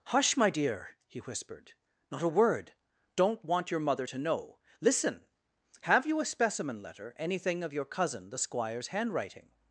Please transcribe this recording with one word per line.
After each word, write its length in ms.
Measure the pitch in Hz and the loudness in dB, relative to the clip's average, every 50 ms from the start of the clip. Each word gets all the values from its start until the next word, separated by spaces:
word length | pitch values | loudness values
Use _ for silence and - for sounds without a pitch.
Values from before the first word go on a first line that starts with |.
| _ | _
"Hush, 300 | - - 262 269 - - | 2 2 4 4 4 4
my 140 | 277 226 196 | 4 4 4
dear!" 480 | 147 156 147 131 107 87 - - - _ _ | 4 2 0 0 -2 -4 -8 -16 -18 _ _
he 120 | _ - 127 | _ -14 -12
whispered. 540 | - 131 110 - - - 85 73 - - - _ _ _ _ _ _ _ | -10 -8 -10 -10 -10 -10 -14 -16 -16 -20 -20 _ _ _ _ _ _ _
"Not 120 | 139 135 165 | -6 -2 0
a 40 | |
word 460 | 170 151 185 226 226 156 107 87 - _ _ _ _ _ _ _ _ _ | 2 6 6 6 6 4 0 -4 -12 _ _ _ _ _ _ _ _ _
don't 280 | - 180 208 226 220 - | 4 4 4 4 -2 -2
want 240 | 151 170 180 170 - | 0 0 0 0 -2
your 100 | 175 160 | -2 0
mother 280 | 151 147 135 131 127 | 2 0 0 0 -2
to 140 | - - 131 | -6 -6 -4
know! 400 | 143 165 151 101 92 - - _ _ _ _ _ | 0 0 0 0 -2 -10 -16 _ _ _ _ _
Listen 440 | - 247 269 - - 175 104 82 _ _ _ _ _ _ _ _ _ _ - _ | 4 4 4 4 0 -2 -4 -4 _ _ _ _ _ _ _ _ _ _ -20 _
have 260 | - 160 190 254 269 | 2 4 4 4 4
you 120 | 311 311 311 | 2 -2 -2
a 40 | 302 | -2
specimen 580 | - - - 240 214 - - 180 143 117 104 | -4 0 0 0 0 0 -4 -4 -4 -6 -6
letter 320 | 98 87 82 - 101 120 - | -10 -14 -14 -14 -14 -14 -10
anything 460 | - 156 175 190 175 - 185 175 175 | -6 -4 -2 -2 0 0 -2 -2 -2
of 100 | 175 156 | -4 -4
your 120 | 143 147 139 | -4 -4 -6
cousin, 460 | _ - - 180 160 - 101 92 95 | _ -2 0 0 0 0 -8 -10 -10
the 80 | 123 127 | -6 -6
Squire's 500 | - - - 123 113 110 113 123 120 - | -6 -4 -2 -2 -2 -2 -4 -6 -8 -6
handwriting? 600 | - 202 233 233 185 135 104 92 - 90 - _ _ _ _ _ | -4 -4 -4 -2 -2 -2 -4 -4 -10 -18 -20 _ _ _ _ _